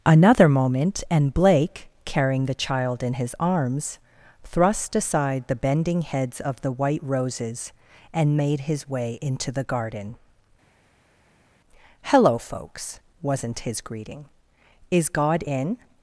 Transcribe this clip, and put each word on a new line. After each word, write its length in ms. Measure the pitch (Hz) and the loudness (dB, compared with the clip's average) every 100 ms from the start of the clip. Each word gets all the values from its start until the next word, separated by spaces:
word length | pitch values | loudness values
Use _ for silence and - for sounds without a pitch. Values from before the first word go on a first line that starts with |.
Another 440 | - 156 185 254 165 | 6 8 8 8 8
moment 540 | 135 131 127 165 - - | 6 2 0 -2 -4 -2
and 200 | 160 143 | 2 2
Blake, 560 | 170 190 160 151 - - _ | 4 6 6 2 -6 -20 _
carrying 420 | - 156 135 131 135 | -6 -2 0 0 -2
the 80 | |
child 480 | 135 - 131 127 123 | -4 -4 -2 -2 -2
in 100 | 123 | -4
his 220 | 123 120 - | -4 -6 -2
arms, 600 | 170 185 127 135 - - _ _ - _ | 0 0 0 -4 -6 -12 _ _ -20 _
thrust 520 | - 170 180 220 - | -6 2 2 2 -4
aside 500 | 214 - 156 139 135 127 | -4 -2 -2 0 -4 -4
the 80 | |
bending 460 | 127 135 147 165 175 | -4 0 0 0 -2
heads 380 | 160 135 131 - | -2 -4 -4 -6
of 220 | 139 131 | -8 -4
the 100 | 139 | -6
white 300 | 123 139 151 | -2 -2 -2
roses 680 | 135 135 127 - 117 117 - _ _ - - | -2 -2 -2 -6 -8 -8 -14 _ _ -20 -8
and 240 | 165 147 | 0 2
made 260 | 147 143 147 | 2 0 -2
his 280 | 139 147 - | -2 -4 -4
way 300 | 135 117 117 | -6 -6 -6
into 300 | 139 131 - | -6 -4 -4
the 120 | 127 | -6
garden. 540 | 127 123 113 107 101 117 _ _ _ _ _ _ _ _ _ _ _ _ _ _ _ - - _ | -4 -4 -4 -8 -12 -14 _ _ _ _ _ _ _ _ _ _ _ _ _ _ _ -20 -20 _
"Hello, 340 | - 277 185 117 | 2 6 6 2
folks," 600 | - - - - - - _ _ | -6 -14 -14 -14 -14 -16 _ _
wasn't 380 | 143 139 117 117 | -4 -4 -6 -8
his 220 | 127 110 | -8 -8
greeting. 460 | - 113 107 147 143 _ _ _ _ _ - | -10 -12 -12 -16 -20 _ _ _ _ _ -2
"Is 200 | 180 156 | 0 0
God 340 | 156 147 170 | 0 0 0
in?" 340 | 147 135 143 240 _ _ | -2 -4 -4 -6 _ _